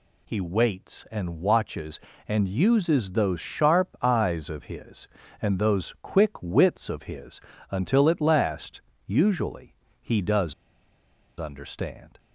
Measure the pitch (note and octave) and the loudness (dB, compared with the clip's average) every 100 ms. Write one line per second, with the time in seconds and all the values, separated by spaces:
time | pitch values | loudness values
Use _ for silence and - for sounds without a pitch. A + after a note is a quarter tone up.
0 | _ _ _ G#2+ F2 F#2+ A#2 F#2 - - | _ _ _ -4 -2 2 2 0 -12 -18
1 | - G#2+ F2 E2 F#2 A2+ G#2+ - D#2 - | -8 -6 -4 -2 2 2 0 -8 -8 -10
2 | - - - G#2+ F#2+ G2+ G#3 A#3 E3+ C#3+ | -14 -20 -2 0 0 2 2 2 2 0
3 | F#2+ F#2 G2 F2 - - D3+ F3 F3+ - | 2 0 0 0 -6 0 4 4 0 -2
4 | B2 A#2+ G2 E2+ D#2 D#2 - D2+ - - | 0 2 2 0 -4 -8 -8 -12 -12 -18
5 | - - - - G#2+ F#2+ G#2+ G2+ - - | -20 -20 -20 -6 -2 2 2 2 -2 -12
6 | - F#3+ G#3 - F2 G2+ F3+ - - D2+ | 0 2 2 0 0 4 4 2 -8 -8
7 | - C#2+ B1+ - - - - F#2+ F2+ C3+ | -6 -10 -12 -20 -20 -20 -6 -4 2 4
8 | D3 F3 D3+ D3+ E2+ D2+ - - _ _ | 4 2 2 2 2 -4 -12 -18 _ _
9 | - G#2+ G#3 F3 E2+ - - _ _ _ | -2 2 2 0 -4 -6 -18 _ _ _
10 | - A2+ F2+ G#2 E2+ - _ _ _ _ | -2 0 2 0 0 -6 _ _ _ _
11 | _ _ _ - D#2 C#2 C#2+ - E2 A#1 | _ _ _ -10 -10 -8 -14 -8 -8 -8
12 | D#2+ - _ | -20 -20 _